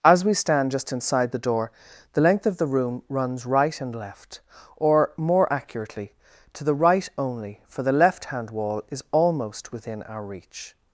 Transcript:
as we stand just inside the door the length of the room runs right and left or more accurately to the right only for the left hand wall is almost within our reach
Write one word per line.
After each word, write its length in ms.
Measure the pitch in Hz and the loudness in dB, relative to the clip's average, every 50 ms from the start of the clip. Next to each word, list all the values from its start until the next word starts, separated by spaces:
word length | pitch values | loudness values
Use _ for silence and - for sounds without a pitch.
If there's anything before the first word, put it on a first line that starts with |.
| - | 8
as 220 | 160 175 180 185 | 8 6 8 4
we 80 | 214 208 | 0 0
stand 380 | - - - 156 143 135 135 | 0 2 2 2 2 2 0
just 200 | 135 131 - - | -2 -4 -4 -6
inside 420 | 135 123 - - 143 127 127 120 | -8 -6 -4 -2 0 0 0 -2
the 60 | - | -4
door 340 | 120 - 123 117 113 110 113 _ _ - - - - _ _ _ | -4 -2 -2 0 0 -2 -4 _ _ -20 -20 -20 -20 _ _ _
the 80 | 151 | 2
length 260 | 151 170 196 208 - | 4 4 4 2 0
of 120 | 226 180 | -2 -2
the 100 | - 170 | 0 -2
room 340 | 143 131 131 127 120 123 123 _ _ | 0 2 0 0 0 -4 -8 _ _
runs 380 | 135 135 131 127 127 123 117 | -4 -4 -2 -2 -4 -8 -4
right 340 | 123 131 135 143 160 156 - | 0 2 2 2 2 -2 -6
and 140 | 139 127 117 | -8 -8 -8
left 460 | 117 107 98 - - - _ - - _ _ - - - - - | -8 -10 -12 -14 -18 -20 _ -20 -20 _ _ -20 -20 -20 -20 -8
or 380 | - 156 151 151 151 151 - - | 0 2 4 4 4 4 2 -2
more 340 | - 160 165 180 185 185 - 143 | -4 -2 2 2 2 2 2 0
accurately 580 | 135 - - - 117 107 104 - 107 101 - _ _ _ _ _ _ _ _ _ | -6 -6 -8 -10 -8 -8 -8 -8 -10 -10 -10 _ _ _ _ _ _ _ _ _
to 120 | - 143 | -4 -2
the 100 | 147 147 | -2 0
right 340 | 139 165 170 180 190 180 - _ | 4 4 4 4 2 -2 -6 _
only 440 | - 139 131 123 117 107 101 104 _ _ _ | -4 -4 -4 -4 -6 -8 -10 -12 _ _ _
for 140 | - - 127 | -8 -2 0
the 100 | 131 131 | 0 4
left 320 | 147 165 185 - - - | 4 4 4 4 -2 -12
hand 260 | - 143 123 113 110 | -10 -8 -8 -8 -6
wall 320 | 113 110 107 104 104 107 - _ | -6 -4 -4 -2 -4 -6 -6 _
is 160 | - 131 - _ - | -12 -12 -8 _ 2
almost 580 | 156 170 175 165 147 117 107 104 - - - | 2 2 2 2 0 -4 -6 -8 -14 -14 -12
within 320 | - 113 - 117 110 107 - | -12 -10 -8 -8 -10 -10 -10
our 220 | - 110 110 104 | -10 -10 -10 -10
reach 500 | 98 101 90 - _ - - - - _ _ _ _ | -10 -12 -12 -14 _ -18 -18 -18 -18 _ _ _ _